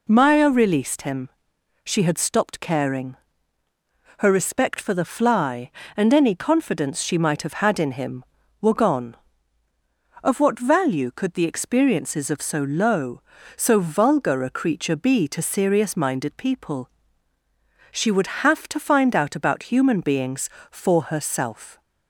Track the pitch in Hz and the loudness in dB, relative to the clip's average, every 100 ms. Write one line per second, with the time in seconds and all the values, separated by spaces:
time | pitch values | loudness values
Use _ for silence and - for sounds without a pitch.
0 | - 220 277 302 294 247 220 151 123 - | 4 4 6 6 4 4 2 2 -2 -8
1 | 143 135 127 _ _ _ _ _ - - | -6 -6 -8 _ _ _ _ _ -4 0
2 | 175 170 - 233 - - - 156 143 135 | 0 0 0 -2 -2 -8 -4 -2 0 -4
3 | 131 127 _ _ _ _ _ _ _ _ | -8 -14 _ _ _ _ _ _ _ _
4 | _ - 208 190 - - 262 - - 180 | _ 0 2 2 0 -2 -2 -4 -4 -4
5 | 165 - 233 220 143 123 123 - - - | -4 0 0 2 -2 -6 -12 -18 -12 0
6 | 214 294 262 180 - 330 - 180 139 170 | 4 6 4 2 0 0 0 -4 -2 -4
7 | - 170 165 147 160 - 208 196 147 123 | -4 0 0 -2 -6 -2 0 0 -2 -4
8 | 127 127 - _ _ _ 214 220 214 131 | -8 -10 -16 _ _ _ -2 2 0 0
9 | 120 - _ _ _ _ _ _ _ _ | -6 -18 _ _ _ _ _ _ _ _
10 | _ - - 254 294 226 247 330 359 165 | _ -6 -4 2 0 2 2 2 2 0
11 | 123 - 185 185 165 - - 247 277 175 | -4 -4 -6 -2 -2 -4 -2 2 2 0
12 | 135 156 139 151 - 156 139 151 220 196 | -2 -6 -4 -6 -4 -4 -2 0 2 0
13 | 127 117 _ - - - - 214 170 151 | -4 -10 _ -20 -20 -4 2 2 2 2
14 | 233 302 175 131 131 - - - - 156 | 4 4 0 -2 -4 -4 -4 -4 -4 -2
15 | 254 262 151 - - - 196 202 208 - | 2 2 0 -4 -4 -2 0 0 0 -2
16 | 135 131 147 - 262 127 - 139 123 _ | -2 -2 -6 -6 -4 -4 -6 -8 -8 _
17 | _ _ _ _ _ _ _ _ _ - | _ _ _ _ _ _ _ _ _ -4
18 | 226 190 190 - 277 311 - 302 - 277 | 0 0 0 0 0 0 -4 -10 0 2
19 | 262 190 143 147 151 - - 240 269 202 | 4 2 -2 -2 -2 -2 -2 2 2 2
20 | - 139 131 135 - - - - - 170 | 0 0 -2 -6 -10 -12 -20 -4 2 2
21 | 135 151 - - 123 107 - - _ _ | 0 -6 -4 -4 -4 -6 -20 -20 _ _